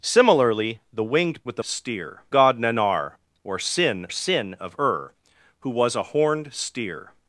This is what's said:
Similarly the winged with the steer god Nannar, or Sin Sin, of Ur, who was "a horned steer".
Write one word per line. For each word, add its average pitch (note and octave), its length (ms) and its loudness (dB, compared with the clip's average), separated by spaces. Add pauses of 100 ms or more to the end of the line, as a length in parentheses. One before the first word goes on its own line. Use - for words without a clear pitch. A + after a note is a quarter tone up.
Similarly A#2+ 800 4 (100)
the A2+ 120 -4
winged D#3 420 -2
with A#2+ 120 -10
the A2 80 -8
steer - 680 -10
god C3 300 4
Nannar, G#2 540 0 (300)
or F#2+ 160 -6
Sin G#2+ 520 -2
Sin, A2+ 500 -4
of F#2 200 -12
Ur, F2+ 340 -2 (480)
who C3+ 100 -6
was A#2+ 240 0
"a G#2 80 -2
horned D3+ 500 -2
steer". G2 640 -10 (140)